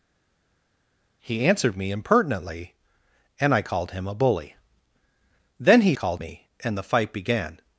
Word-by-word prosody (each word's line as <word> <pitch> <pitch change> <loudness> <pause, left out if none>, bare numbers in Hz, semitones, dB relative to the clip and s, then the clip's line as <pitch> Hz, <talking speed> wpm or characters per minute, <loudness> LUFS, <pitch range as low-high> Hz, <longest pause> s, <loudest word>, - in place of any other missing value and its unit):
He 115 +1 -3
answered 145 - +3
me 95 0 -5
impertinently, 90 -4 -1 0.6
and - - +3
I - - +4
called - - -5
him 95 0 -8
a 100 - -7
bully. 105 - 0 1.0
Then 240 - +8
he 185 - +3
called 90 - -4
me, 80 +1 -14
and 115 -4 -4
the 95 0 -8
fight 110 +2 +1
began. 100 -6 -4
100 Hz, 140 wpm, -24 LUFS, 85-120 Hz, 1.0 s, Then